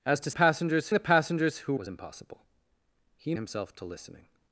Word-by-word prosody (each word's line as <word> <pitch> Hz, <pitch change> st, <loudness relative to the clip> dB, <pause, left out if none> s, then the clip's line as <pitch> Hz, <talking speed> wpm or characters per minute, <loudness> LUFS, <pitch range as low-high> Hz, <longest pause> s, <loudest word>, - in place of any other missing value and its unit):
As 145 Hz, 0 st, +1 dB
to 150 Hz, -, -5 dB
passengers 160 Hz, -1 st, +2 dB
the 205 Hz, -, +4 dB
passengers 160 Hz, -2 st, +2 dB
who 140 Hz, -, -4 dB
was 100 Hz, -, -12 dB
impossible. 95 Hz, -4 st, -16 dB, 0.7 s
He 160 Hz, -, -5 dB
himself 110 Hz, -, -8 dB
to -, -, -15 dB
listening. -, -, -16 dB
160 Hz, 160 wpm, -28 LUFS, 145-165 Hz, 0.7 s, the